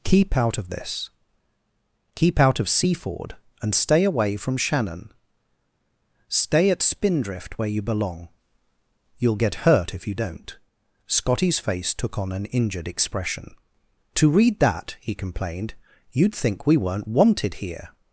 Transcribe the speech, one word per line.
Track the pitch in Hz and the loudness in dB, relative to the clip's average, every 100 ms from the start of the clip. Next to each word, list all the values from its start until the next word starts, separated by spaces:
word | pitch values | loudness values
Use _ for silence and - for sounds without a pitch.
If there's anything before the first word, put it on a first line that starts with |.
KEEP | - 190 196 | 4 4 4
OUT | 131 117 110 | 2 0 -2
OF | 90 | -6
THIS. | 90 - - - _ _ _ _ _ _ _ _ _ _ | -10 -8 -10 -10 _ _ _ _ _ _ _ _ _ _
KEEP | - 170 - | 0 2 4
OUT | 135 - | 2 2
OF | 98 | 2
SEAFORD | - 180 170 - - - - _ _ | 2 2 -2 -6 -8 -12 -14 _ _
AND | 107 | 0
STAY | - - 156 | 2 4 4
AWAY | 196 143 104 | 2 0 -2
FROM | 101 - 131 | -2 -4 -4
SHANNON. | - 143 104 85 - _ _ _ _ _ _ _ _ _ _ _ _ | -2 -2 -2 -6 -14 _ _ _ _ _ _ _ _ _ _ _ _
STAY | - - 156 196 | 2 4 2 2
AT | 180 | 2
SPINDRIFT | - - 202 165 98 92 - - | 2 2 0 0 -2 -8 -10 -6
WHERE | 107 | -4
YOU | 104 | -2
BELONG. | 104 110 101 85 85 _ _ _ _ _ _ _ _ - | -2 -2 -2 -6 -16 _ _ _ _ _ _ _ _ -2
YOU'LL | 120 | -2
GET | 104 110 | 0 -2
HURT | - 165 131 87 | 0 2 2 0
IF | 92 - | -8 -8
YOU | |
DON'T. | 98 107 82 - - _ _ _ _ - | -6 -8 -10 -18 -20 _ _ _ _ -4
Scotty's | - - 127 185 - | -2 0 0 2 0
face | - 90 - | -2 -4 -4
took | - 117 - | -2 -4 -4
on | 95 | -4
an | 92 101 | -6 -2
injured | 123 113 92 80 | 0 0 -4 -8
expression. | - - 98 90 - - - _ _ _ _ _ | -2 -2 -2 -6 -8 -12 -20 _ _ _ _ _
"To | - 151 | 2 4
read | 165 233 208 | 6 4 4
that," | 131 85 - - | 0 0 -10 -12
he | - | -10
complained, | 101 98 - 90 85 113 - _ _ _ | -6 -6 -6 -6 -6 -10 -10 _ _ _
"you'd | 123 202 | 0 0
think | - 117 98 - | 2 -2 0 2
we | 156 | 2
weren't | 90 95 107 | 2 -4 -2
wanted | 117 226 208 98 - | 4 4 4 -2 -4
here!" | 92 80 - _ _ | -8 -10 -14 _ _